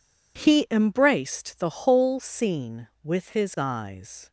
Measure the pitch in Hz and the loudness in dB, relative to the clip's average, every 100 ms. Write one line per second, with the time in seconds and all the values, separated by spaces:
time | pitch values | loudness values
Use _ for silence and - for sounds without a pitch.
0 | _ _ _ - - 302 - 226 214 220 | _ _ _ 2 4 4 4 0 2 4
1 | 285 196 131 - - - 170 - - 254 | 4 2 -4 -12 -14 -6 -6 -2 2 4
2 | 262 262 - - 220 160 120 113 120 _ | 4 -2 -8 -4 -4 -2 -6 -10 -16 _
3 | 151 180 - 220 196 - 139 120 104 95 | -4 -4 -2 -4 -4 -4 -4 -4 -8 -12
4 | 98 - - | -16 -20 -20